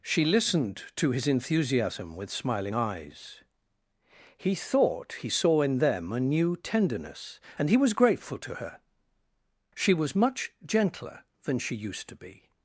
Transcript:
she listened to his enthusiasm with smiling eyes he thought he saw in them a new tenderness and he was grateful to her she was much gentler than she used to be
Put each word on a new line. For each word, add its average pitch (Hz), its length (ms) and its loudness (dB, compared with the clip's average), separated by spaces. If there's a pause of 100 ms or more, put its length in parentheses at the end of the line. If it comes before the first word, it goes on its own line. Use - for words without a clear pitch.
she - 220 2
listened 165 580 0 (120)
to 143 160 2
his 123 160 0
enthusiasm 123 880 0
with 98 160 -8
smiling 104 440 -2
eyes 101 680 -6 (960)
he 190 180 -2
thought - 600 0
he - 140 -8
saw 160 320 4
in 139 180 2
them 101 340 2
a 123 80 -2
new 160 340 2
tenderness 131 840 -4 (180)
and 151 120 0
he 233 80 6
was 262 160 4
grateful 202 460 2
to - 160 -10
her - 240 -10 (920)
she - 200 4
was 156 200 0
much 247 380 0 (120)
gentler 196 600 -2 (200)
than 131 140 0
she 120 180 -4
used 104 340 -10
to - 60 -16
be - 340 -20 (140)